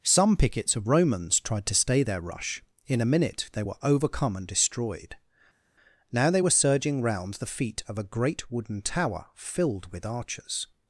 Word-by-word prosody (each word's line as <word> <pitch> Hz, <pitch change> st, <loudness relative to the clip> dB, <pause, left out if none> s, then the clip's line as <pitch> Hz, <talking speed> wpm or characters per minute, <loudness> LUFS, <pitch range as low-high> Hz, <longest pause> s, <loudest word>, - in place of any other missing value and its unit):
Some 200 Hz, +3 st, +7 dB
pickets 115 Hz, -, +1 dB
of 115 Hz, -1 st, -5 dB
Romans 130 Hz, -, +4 dB
tried 105 Hz, -3 st, -4 dB
to 105 Hz, -, -1 dB
stay 130 Hz, +8 st, +5 dB
their 100 Hz, -8 st, -4 dB
rush; 85 Hz, 0 st, -7 dB, 0.2 s
in 125 Hz, -3 st, 0 dB
a 115 Hz, +2 st, +1 dB
minute 160 Hz, +2 st, 0 dB
they 105 Hz, -, -5 dB
were 100 Hz, -1 st, -7 dB
overcome 140 Hz, -7 st, +1 dB
and 95 Hz, -1 st, -10 dB
destroyed. 105 Hz, +3 st, 0 dB, 1.0 s
Now 135 Hz, +7 st, +4 dB
they 185 Hz, +1 st, +3 dB
were 180 Hz, -1 st, +3 dB
surging 140 Hz, -1 st, +4 dB
round 100 Hz, -4 st, -3 dB
the -, -, -8 dB
feet 110 Hz, -5 st, -5 dB
of 115 Hz, -, -10 dB
a 100 Hz, -3 st, -7 dB
great 130 Hz, +4 st, -3 dB
wooden 110 Hz, -4 st, -7 dB
tower -, -, -3 dB
filled 100 Hz, -, -4 dB
with 85 Hz, +4 st, -12 dB
archers. 115 Hz, +1 st, -6 dB
115 Hz, 175 wpm, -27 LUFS, 100-140 Hz, 1.0 s, Some